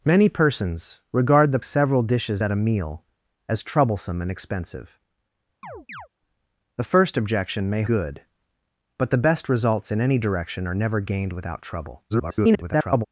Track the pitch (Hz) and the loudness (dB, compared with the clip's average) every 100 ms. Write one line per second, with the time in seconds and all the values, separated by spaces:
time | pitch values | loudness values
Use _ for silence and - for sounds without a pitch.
0 | - 185 208 - 156 - 92 82 - - | 4 6 4 4 2 2 -4 -4 -8 -14
1 | _ 123 123 147 151 131 - 147 143 135 | _ 0 4 6 6 2 0 0 2 2
2 | 113 120 - 101 104 101 110 107 80 76 | 2 0 0 -2 0 0 2 0 -2 -8
3 | _ _ _ _ - 110 - 160 127 101 | _ _ _ _ -4 -4 0 2 2 0
4 | - 87 87 92 - 98 82 65 - _ | -4 -4 -4 -6 -6 -6 -6 -12 -14 _
5 | _ _ _ _ _ _ 932 480 - - | _ _ _ _ _ _ -18 -18 -16 -18
6 | 679 _ _ _ _ _ _ - 120 185 | -18 _ _ _ _ _ _ -10 2 2
7 | 185 135 104 107 92 107 98 104 107 113 | 2 0 0 -2 -2 -4 -2 -2 0 0
8 | 78 71 _ _ _ _ _ _ _ - | -2 -8 _ _ _ _ _ _ _ -6
9 | 127 127 156 160 - 123 117 110 - 107 | 0 2 2 0 0 2 2 0 -2 -2
10 | 123 131 107 92 85 - 92 92 110 107 | 0 0 0 -2 -4 -6 -4 -2 0 -2
11 | 98 98 98 90 87 78 - 87 73 62 | -2 -4 -4 -6 -8 -10 -10 -10 -10 -16
12 | _ 113 82 - 107 110 85 151 95 123 | _ -4 -2 2 4 2 2 0 2 0
13 | 110 | 0